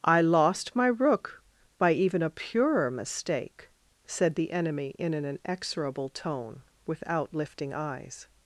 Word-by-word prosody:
'I 165 +1 +7
lost 165 +4 +4
my 250 0 +5
rook 290 - +2 0.3
by 175 -3 +6
even 185 +1 +3
a 160 - +1
purer 245 - +2
mistake,' 125 - -5 0.4
said 165 -3 +1
the 165 -2 -1
enemy 155 -6 -2
in 170 -2 -2
an 150 -1 -3
inexorable 140 -3 -4
tone, 130 -4 -7 0.2
without 160 -1 -3
lifting 150 -2 -5
eyes. 150 -3 -7
160 Hz, 135 wpm, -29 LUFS, 145-180 Hz, 0.4 s, I